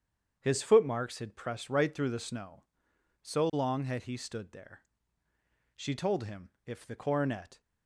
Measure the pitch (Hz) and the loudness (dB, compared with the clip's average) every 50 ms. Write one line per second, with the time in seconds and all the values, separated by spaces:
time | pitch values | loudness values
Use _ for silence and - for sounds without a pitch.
0 | _ _ _ _ _ _ _ _ _ 135 135 - - - 214 226 180 135 117 117 | _ _ _ _ _ _ _ _ _ 0 0 0 6 8 8 8 8 6 -2 -2
1 | 123 120 - - 120 107 - - - 120 117 113 - - 127 143 151 156 151 - | -4 -4 -6 -10 -10 -10 -10 -8 -6 -6 -6 -6 -6 0 2 2 2 2 0 -2
2 | 143 131 117 117 - - 127 113 101 90 82 - _ _ _ _ _ _ _ _ | -2 0 0 -4 -6 -6 -8 -8 -8 -10 -16 -20 _ _ _ _ _ _ _ _
3 | _ _ _ _ _ - - 147 156 165 151 143 135 127 131 135 139 131 127 120 | _ _ _ _ _ -4 0 2 2 2 2 2 0 2 0 0 -2 -2 -4 -4
4 | - 123 123 120 - - - 110 104 90 - 95 95 - - - _ _ _ _ | -4 -6 -8 -8 -8 -8 -8 -10 -10 -10 -16 -18 -18 -18 -20 -20 _ _ _ _
5 | _ _ _ _ _ _ _ _ _ _ _ _ _ _ _ - - 143 139 - | _ _ _ _ _ _ _ _ _ _ _ _ _ _ _ -8 -4 -4 -4 0
6 | 175 196 208 165 117 104 104 95 90 - _ _ _ - 117 - - - 113 - | 0 0 0 0 -2 -6 -10 -12 -14 -18 _ _ _ -12 -12 -12 -10 -14 -14 -4
7 | - 143 143 147 143 139 117 98 87 - - _ _ _ _ _ _ | -2 0 2 2 2 0 0 -4 -8 -16 -20 _ _ _ _ _ _